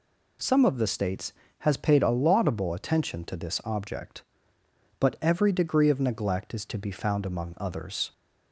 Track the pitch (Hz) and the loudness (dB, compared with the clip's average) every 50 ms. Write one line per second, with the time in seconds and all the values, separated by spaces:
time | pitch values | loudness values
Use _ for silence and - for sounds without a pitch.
0 | _ _ _ _ _ _ _ _ - - 262 277 262 202 131 123 113 101 - - | _ _ _ _ _ _ _ _ -2 2 4 6 6 4 4 2 0 -2 0 -2
1 | 101 92 95 90 - - _ _ _ _ _ _ - 151 143 - - - 151 143 | -2 -2 -2 -4 -8 -12 _ _ _ _ _ _ 0 0 0 2 4 4 4 6
2 | 131 117 120 123 139 160 185 233 214 156 117 101 95 87 85 87 - - 160 160 | 6 4 2 2 2 2 2 2 2 0 0 0 -2 -2 -4 -6 -2 0 0 0
3 | - - - 85 85 - 95 82 85 82 - - - 113 110 104 101 - - 58 | 0 -2 -6 -8 -8 -8 -8 -8 -6 -6 -8 -6 -6 -4 -4 -4 -4 -6 -8 -8
4 | - - _ - _ _ _ _ _ _ _ _ _ _ _ _ _ _ _ _ | -10 -12 _ -20 _ _ _ _ _ _ _ _ _ _ _ _ _ _ _ _
5 | - 131 - - - 160 170 175 208 208 185 180 170 165 - 156 151 151 139 131 | 0 0 2 0 0 0 2 4 2 2 4 2 0 2 4 4 4 4 4 2
6 | 139 131 113 110 107 101 92 92 - _ - 104 - - - 101 98 101 95 - | 0 -2 -2 -2 -2 0 -2 -2 -4 _ -10 -10 -8 -6 -8 -6 -6 -6 -8 -4
7 | - 107 101 101 98 95 90 87 85 85 85 - 101 92 90 85 85 95 - - | -2 -2 -2 0 -2 -4 -4 -4 -6 -6 -6 -6 -6 -6 -4 -6 -10 -8 -8 -8
8 | - - _ _ _ _ _ _ _ _ | -8 -8 _ _ _ _ _ _ _ _